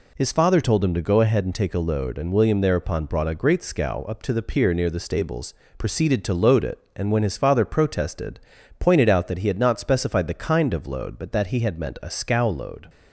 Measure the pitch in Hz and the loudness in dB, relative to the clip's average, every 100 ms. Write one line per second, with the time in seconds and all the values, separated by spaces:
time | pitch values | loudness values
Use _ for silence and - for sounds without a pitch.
0 | _ - 135 - 170 180 127 104 92 85 | _ -4 -2 2 4 4 4 2 2 0
1 | 82 104 110 107 92 - 98 90 82 73 | 2 4 4 2 -2 -2 -2 0 -2 -2
2 | 64 62 82 98 110 101 98 90 - 82 | -4 -6 0 2 4 4 2 2 0 -4
3 | 76 82 78 82 139 175 - - 71 57 | -2 -2 -2 0 0 0 -4 -6 -4 -4
4 | 85 110 - 113 - 143 107 87 87 87 | -8 -8 -4 -4 -2 0 2 2 0 -2
5 | - - 80 62 - _ _ - 110 - | -4 -4 -4 -8 -12 _ _ -6 -6 0
6 | 160 123 104 87 107 131 60 - _ - | 0 2 0 2 4 4 2 -8 _ -6
7 | 101 107 107 - 139 135 104 - 156 - | -2 0 0 0 2 2 0 0 -2 -2
8 | 76 - 53 - - - - - - 175 | -6 -6 -10 -12 -20 -20 -20 -2 2 6
9 | 110 92 - 90 101 95 123 113 - 131 | 6 4 2 -2 -2 2 0 0 0 0
10 | - 101 85 85 - 160 147 82 71 65 | 2 -2 -2 -6 0 0 2 -2 -4 -6
11 | 50 57 90 107 95 123 113 82 73 60 | -8 -10 -4 -2 -2 -2 -2 -2 -6 -6
12 | - - - 120 120 76 52 50 - _ | -10 -10 -2 0 0 -2 -8 -12 -18 _
13 | _ | _